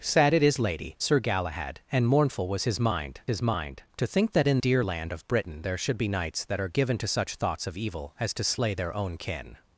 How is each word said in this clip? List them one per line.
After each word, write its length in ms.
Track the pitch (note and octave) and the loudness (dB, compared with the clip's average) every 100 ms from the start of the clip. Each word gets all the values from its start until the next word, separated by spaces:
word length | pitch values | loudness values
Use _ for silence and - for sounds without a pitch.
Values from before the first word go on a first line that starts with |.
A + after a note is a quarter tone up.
'Sad 300 | - E3 D3 | 4 4 6
it 80 | D#3+ | 6
is, 160 | D3 C#3 | 4 4
lady,' 380 | A2 D#2 - - | 0 -2 -8 -6
Sir 180 | - D3 | 2 2
Galahad, 640 | A2 F#2+ F2 D#2+ C#2 - _ | 2 0 -2 -4 -8 -10 _
and 160 | C3 A#2+ | 2 4
mournful 400 | C#3+ C#3+ - F#2 | 4 4 0 -2
was 180 | G2 | 0
his 140 | B2+ G2 | -2 0
mind 420 | A#2 E2+ D2 - - | 0 0 -6 -8 -6
his 140 | G#2+ | -2
mind, 420 | A#2 F2+ D2 C2+ _ - | 0 -2 -4 -10 _ -6
'to 120 | A#2+ | 0
think 240 | F#3+ A3 | 2 4
that 160 | F3 C#3+ | 4 4
in 100 | C3+ | 4
dear 260 | B2+ B2+ | 4 2
land 320 | G2+ E2 D#2+ | 2 -2 -4
of 140 | - - | -8 0
Britain 340 | A#2+ F2+ D2+ | -2 0 -6
there 160 | F#2+ F#2 | -4 -2
should 220 | - A#2 | -2 0
be 80 | G#2+ | 0
knights 380 | G2 E2 - | 0 -2 -6
that 140 | - G2 | -4 -4
are 100 | F#2+ | -2
given 280 | C#3 B2+ A#2 | 0 0 -2
to 100 | G#2 | -2
such 280 | - G2 | -2 -4
thoughts 320 | - G2 D2+ - | -2 -2 -2 -6
of 100 | E2+ | -6
evil 380 | A2 E2+ D2 - | -6 -6 -10 -6
as 140 | A2+ | -6
to 100 | - | -2
slay 300 | G#2 - A#2 | -4 0 -2
their 220 | F#2 E2+ | 0 -4
own 220 | G2+ F#2+ E2 | -2 -4 -4
kin. 400 | - D#2 A#1 - _ | -6 -8 -10 -18 _